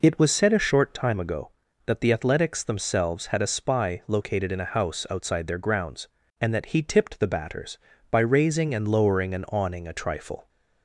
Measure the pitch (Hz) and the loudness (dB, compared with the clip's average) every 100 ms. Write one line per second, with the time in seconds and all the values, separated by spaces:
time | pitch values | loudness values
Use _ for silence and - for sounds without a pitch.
0 | 160 - 156 - 202 208 - 139 139 - | 4 4 2 4 4 4 4 2 2 -2
1 | 127 101 85 78 - _ _ _ - 110 | -2 -2 -2 -4 -6 _ _ _ -4 0
2 | 117 113 127 151 165 - - 107 - 101 | 2 2 2 2 0 -2 -4 -4 0 0
3 | 85 85 - 101 104 - - 131 98 87 | 0 -2 -4 -2 -2 -2 -2 0 0 -4
4 | - 104 - 101 92 95 90 113 92 - | -2 -2 0 -2 -2 -4 -2 -2 -2 -4
5 | - 95 - 87 82 87 107 107 82 64 | -6 -6 -2 -4 -2 -2 0 0 -2 -10
6 | - _ _ _ 113 113 - 160 151 208 | -18 _ _ _ 0 0 0 -2 2 0
7 | - - 98 90 76 87 85 - _ _ | 0 -4 -2 -2 -6 -10 -12 -16 _ _
8 | _ 113 117 139 160 156 156 113 104 110 | _ 2 4 4 2 0 -2 -2 2 4
9 | 104 95 92 92 - 107 95 90 85 - | 4 2 0 -4 -4 -2 -2 -4 -10 -6
10 | - 76 - - _ _ _ _ | -4 -6 -8 -12 _ _ _ _